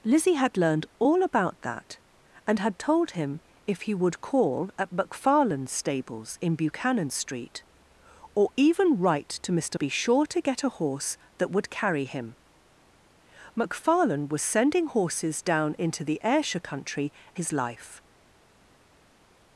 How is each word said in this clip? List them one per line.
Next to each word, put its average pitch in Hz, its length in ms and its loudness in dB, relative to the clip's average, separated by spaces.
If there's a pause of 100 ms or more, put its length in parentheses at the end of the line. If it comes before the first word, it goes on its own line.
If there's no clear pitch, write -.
Lizzie 311 300 4
had 262 240 0
learned 160 300 2 (100)
all 311 240 4
about 233 400 0
that, - 380 -10 (480)
and 214 120 2
had 196 200 -2
told 320 320 0
him. 151 280 -4 (280)
If 202 160 -4
he 214 120 -2
would 180 240 0
call 180 580 0
at 190 140 -4
MacFarlane's 190 800 0
stables 127 720 -6
in 165 160 0
Buchanan 160 520 -2
Street, - 540 -8 (720)
or 202 220 4
even 320 400 4
write 170 320 2 (140)
to - 80 -4
Mister 170 280 0
Be 143 100 -2
sure 262 380 2
to 359 140 -2
get 269 240 -4
a 254 100 -2
horse 143 420 -4 (220)
that 175 100 0
would 190 220 -2
carry 160 340 0
him. 123 300 -10 (1200)
MacFarlane 226 720 2
was 147 160 -2
sending 302 440 2
horses 170 540 -2
down 156 380 0
into 165 240 -2
the 151 180 -2
Ayrshire 220 380 0
country 143 520 -6 (220)
his 170 180 -6
life. 123 520 -6 (1500)